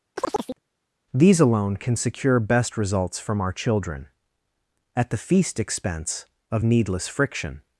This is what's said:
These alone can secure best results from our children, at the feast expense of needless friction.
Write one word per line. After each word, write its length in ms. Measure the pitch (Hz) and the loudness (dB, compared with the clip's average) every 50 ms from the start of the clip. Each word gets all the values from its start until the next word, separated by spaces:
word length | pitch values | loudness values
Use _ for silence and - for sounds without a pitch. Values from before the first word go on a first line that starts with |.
| _ _ _ - - - - - - - - _ _ _ _ _ _ _ _ _ _ _ - | _ _ _ -8 -8 -4 -4 -6 -6 -6 -12 _ _ _ _ _ _ _ _ _ _ _ 2
These 260 | 127 156 196 196 165 | 6 6 8 8 8
alone 380 | 156 123 113 107 101 101 101 | 6 6 6 2 2 0 -2
can 200 | 95 - 127 120 | -4 -2 -2 -2
secure 460 | - - 120 - - - 135 127 120 | -2 -2 -6 -6 -2 0 2 2 2
best 360 | 110 98 120 120 120 - - | 2 2 2 2 2 0 -2
results 400 | 113 107 92 104 95 92 85 - | -4 -2 0 0 0 0 -2 -4
from 220 | - - - 107 104 | -8 -6 -4 -2 -2
our 140 | 95 92 90 | -2 -4 -4
children, 540 | - - 127 110 104 90 90 76 69 67 - _ _ _ _ _ _ _ _ _ _ _ _ _ _ _ _ _ | -4 -2 0 0 0 0 -4 -8 -10 -12 -16 _ _ _ _ _ _ _ _ _ _ _ _ _ _ _ _ _
at 160 | 123 120 _ | -4 -2 _
the 80 | - | -4
feast 400 | 110 - - 170 190 175 - - | -8 -2 2 2 2 2 0 -2
expense 680 | 120 104 - - - - 101 85 80 78 - - - - _ _ _ _ _ | -6 -6 -6 -6 -6 -6 -6 -6 -6 -8 -8 -10 -10 -14 _ _ _ _ _
of 140 | 113 110 107 | -4 0 2
needless 440 | 113 117 117 107 98 92 90 - | 2 2 2 2 0 -4 -6 -6
friction. 540 | - - - 139 - - - - 78 69 78 _ _ _ | -6 -2 -2 -2 -2 -2 -8 -10 -10 -10 -14 _ _ _